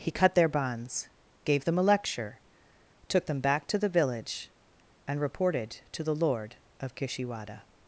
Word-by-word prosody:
He - - -2
cut 185 +3 +5
their 170 -2 +6
bonds, 125 -5 -2 0.3
gave 145 -2 +2
them 170 +1 +2
a 180 - +4
lecture, 190 - +2 0.7
took 185 - +2
them 145 -3 -2
back 140 +2 +2
to 210 - +1
the 205 0 +2
village, 135 - 0 0.6
and 145 +1 -2
reported 145 - -1
to 160 - -6
the 155 -1 +1
Lord 125 -8 0 0.2
of 130 -2 -7
Kishiwada. 120 -5 -6
145 Hz, 160 wpm, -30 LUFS, 125-170 Hz, 0.7 s, their